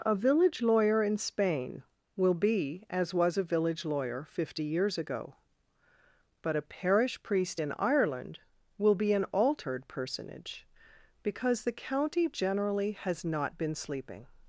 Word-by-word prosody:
A 215 -1 +3
village 280 - +4
lawyer 220 -1 +5
in 210 0 0
Spain 165 -12 -1 0.3
will 185 -1 +4
be 185 -2 0
as 180 -1 -1
was 175 0 +2
a 195 - +3
village 165 -1 -1
lawyer 140 -3 -3
fifty 155 -1 -4
years 175 +6 0
ago. 165 - -6 1.1
But 160 -1 -1
a 150 - 0
parish 200 +10 +1
priest 185 -5 -1
in 150 -3 -2
Ireland 290 +2 +1 0.4
will 210 0 +5
be 210 +2 +1
an 200 -1 +2
altered 190 - 0
personage, 130 0 -8 0.6
because 225 +2 -1
the 240 - -1
county 300 +7 0
generally 200 +2 0
has 180 -3 -5
not 155 0 -2
been 155 -1 -3
sleeping. 135 -3 -7
190 Hz, 140 wpm, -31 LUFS, 160-215 Hz, 1.1 s, lawyer